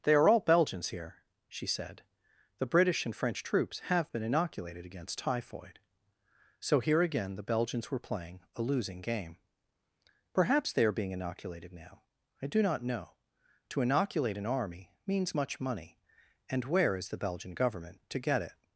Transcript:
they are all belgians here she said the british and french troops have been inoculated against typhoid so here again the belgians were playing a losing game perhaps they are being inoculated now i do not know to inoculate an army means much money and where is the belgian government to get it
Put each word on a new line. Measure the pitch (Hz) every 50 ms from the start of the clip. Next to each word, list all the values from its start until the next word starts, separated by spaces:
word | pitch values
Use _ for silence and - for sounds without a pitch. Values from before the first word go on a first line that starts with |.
| -
they | 151 151
are | 147 151 190
all | 233 220
belgians | - - 165 175 160 - - 90 85 -
here | - 87 82 85 - _ _ _ _ _ _ _
she | - - -
said | - - - 90 87 87 - - _ _ _ _ _ _ _ _ _ _ _
the | 135
british | 123 - 170 180 180 165 - -
and | - 110
french | - - 120 107 -
troops | - - - 185 120 - - - - -
have | 180 180 160 _
been | - 117
inoculated | 110 113 127 156 175 160 - - 87 85 87 87 87
against | 90 95 90 85 - - -
typhoid | - 147 127 120 - - - - 92 95 - - _ _ _ _ _ _ _ _ _ _ _ _ _ _ _ _
so | - - 151 131
here | 107 160 151 165
again | 175 165 147 123 98 95 95
the | 101
belgians | 101 - 117 113 117 110 - 120 110 -
were | 135 120 -
playing | - - 92 85 85 90 92 _ _ _
a | -
losing | 117 123 143 131 104 101 92 90
game | 90 117 117 107 90 82 80 _ _ _ _ _ _ _ _ _ _ _ _ _ _ _ _ _ _ _
perhaps | _ 185 170 185 269 302 - -
they | - 139 117
are | 107
being | 98 113 101 95
inoculated | 92 92 90 87 90 - - 95 85 85 87 90
now | 95 85 80 80 - - _ _ _ _ _ _ _ _
i | -
do | 139 - 214
not | 208 190 151 - 120
know | 123 127 104 82 - _ _ _ _ _ _ _ _ _ _ _ _
to | - 143
inoculate | 123 123 135 151 196 - - 170 135 110 98 101
an | 101
army | 110 131 135 110 90 85 87 98 _ _ _ _
means | 196 196 196 185 170 -
much | 151 139 - - -
money | 131 131 120 90 82 85 _ _ _ _ _ _ _ _ _ _ _ -
and | 127 127 120
where | 131 160 190 170 117 95
is | 92 - -
the | -
belgian | 98 - 95 90 87 - 92 87
government | - 131 123 104 90 82 85 92 _ _ _
to | - 135
get | 123 147 143 113
it | 87 - - _ _ _ _